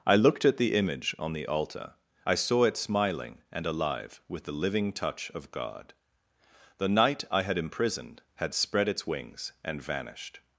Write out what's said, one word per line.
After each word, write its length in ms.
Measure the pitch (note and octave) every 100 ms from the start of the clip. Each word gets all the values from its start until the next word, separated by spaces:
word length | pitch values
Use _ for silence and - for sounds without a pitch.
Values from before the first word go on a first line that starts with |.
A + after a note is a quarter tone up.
I 100 | -
looked 300 | G#2 B2 D3+
at 120 | C#3+ -
the 160 | B2
image 400 | G#2 F#2+ C#2 - -
on 140 | D#2+
the 120 | D#2
altar. 480 | - D#2 D2+ - - _ _ _ -
I 80 |
saw 300 | F#2 - A#2+
it 120 | A#2+ -
smiling 640 | - G#2 G2+ D#2 A#1+ - _
and 140 | F2
alive 560 | E2 D#2+ D#2 B1 G#1 - _
with 160 | F2
the 80 | -
living 400 | D2 F#2 G#2 G2+
touch 380 | - D#2 - -
of 180 | E2 C#2+
God. 440 | C2+ A1+ G1+ - _ _ _ _ _ _ _ - _
The 120 | F#2+
night 360 | G#2 B2 C#3+ -
I 120 | G2
had 140 | F#2+ F2+
imprisoned 640 | D#2+ - A#2 - A#1+ - _ -
had 180 | D#2+
spread 340 | - - G2+ G#2
its 180 | G2 -
wings 460 | D2 A#1 - - _
and 180 | - D2+
vanished. 600 | C2+ C#2+ A#1 G#1 - - _